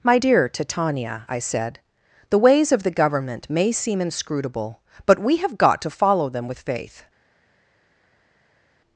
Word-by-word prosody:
"My 245 Hz, 0 st, +6 dB
dear 245 Hz, -, +4 dB
Titania," 130 Hz, -6 st, -5 dB
I 125 Hz, -1 st, -5 dB
said, 115 Hz, -1 st, -5 dB, 0.5 s
"the 205 Hz, -, +4 dB
ways 275 Hz, +7 st, +6 dB
of 255 Hz, -7 st, +2 dB
the 190 Hz, -, -1 dB
Government 145 Hz, -8 st, -1 dB
may 175 Hz, +9 st, +1 dB
seem 220 Hz, -3 st, -2 dB
inscrutable, 135 Hz, -9 st, -5 dB, 0.3 s
but 195 Hz, -2 st, +7 dB
we 260 Hz, -, +2 dB
have 395 Hz, +4 st, -4 dB
got -, -, +4 dB
to -, -, -5 dB
follow 195 Hz, -8 st, +1 dB
them 120 Hz, -1 st, -7 dB
with 125 Hz, 0 st, -9 dB
faith. -, -, -9 dB
160 Hz, 145 wpm, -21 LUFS, -, 0.5 s, but